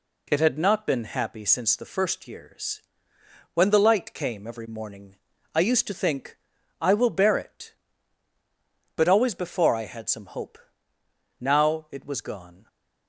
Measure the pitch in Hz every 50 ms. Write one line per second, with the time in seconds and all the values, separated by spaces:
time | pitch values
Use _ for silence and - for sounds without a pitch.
0 | _ _ _ _ _ - 151 135 156 156 131 151 170 196 220 208 _ - 135 120
1 | 113 104 - 135 117 104 - 110 104 - - 131 117 - - - 113 - - 190
2 | 190 160 - - - 127 110 87 76 73 - - - - - - _ _ _ _
3 | _ _ _ _ _ _ - - _ _ _ 165 185 208 202 208 202 220 226 196
4 | - - _ - 156 127 113 101 101 113 107 120 113 113 110 110 110 104 101 98
5 | 101 98 98 _ _ _ _ _ _ _ _ 160 185 214 254 - - - 196 -
6 | - 170 143 135 - - - _ _ _ _ _ _ _ _ _ 160 175 202 208
7 | 247 226 170 170 196 214 185 113 - - _ _ - - _ _ _ _ _ _
8 | _ _ _ _ _ _ _ _ _ _ _ _ _ _ _ _ _ _ _ -
9 | 160 175 185 208 247 254 190 - 180 - - - 170 143 117 113 110 101 - 117
10 | 110 - - 117 101 - - 131 107 - _ - - _ _ _ _ _ _ _
11 | _ _ _ _ _ _ _ _ 123 131 143 147 151 156 160 160 156 _ - 139
12 | - 139 143 - _ - 110 95 87 87 87 92 110 _ _ _ _ _ _ _
13 | _